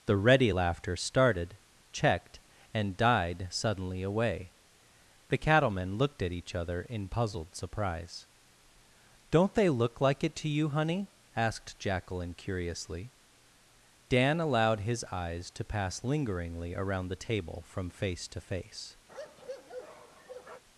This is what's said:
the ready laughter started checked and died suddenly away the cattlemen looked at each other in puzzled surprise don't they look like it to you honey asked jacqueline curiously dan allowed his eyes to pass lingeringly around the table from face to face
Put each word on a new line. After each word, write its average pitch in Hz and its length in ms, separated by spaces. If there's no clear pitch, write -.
the 104 100
ready 120 340
laughter 87 480
started 101 600
checked - 480
and 101 240
died 92 540
suddenly 92 520
away 98 500
the 139 100
cattlemen 104 600
looked 139 240
at 87 100
each 87 220
other 87 280
in 101 260
puzzled 98 480
surprise 87 680
don't 180 240
they 208 140
look 120 320
like 139 220
it 160 140
to 156 120
you 151 200
honey 160 420
asked - 440
jacqueline 90 540
curiously 90 800
dan 135 320
allowed 113 420
his 113 280
eyes 87 400
to - 140
pass 98 400
lingeringly 87 720
around 95 320
the 90 160
table 87 420
from 90 240
face 90 380
to - 120
face - 580